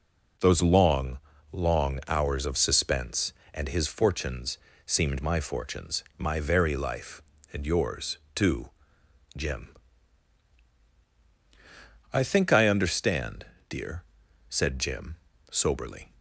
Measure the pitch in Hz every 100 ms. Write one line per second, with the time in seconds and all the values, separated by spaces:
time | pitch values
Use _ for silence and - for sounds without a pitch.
0 | _ _ _ _ 92 85 87 92 87 69
1 | 65 65 - - _ 90 85 82 71 65
2 | - 78 73 69 69 65 - 67 - 67
3 | 58 - - _ - 78 71 85 78 -
4 | 110 - 65 62 64 - - _ - -
5 | 76 67 73 85 - 64 - - 50 -
6 | - - 80 78 73 87 80 67 67 60
7 | - - _ _ _ - 71 85 62 -
8 | - - _ - 98 60 60 _ _ _
9 | _ _ _ 73 76 60 - - _ _
10 | _ _ _ _ _ _ _ _ _ _
11 | _ _ _ _ _ - - - - -
12 | _ 131 131 196 185 113 110 101 90 -
13 | 113 80 57 - - - _ - 50 85
14 | - _ _ _ _ - 71 65 - 64
15 | 67 78 _ _ _ - 78 64 60 50
16 | - _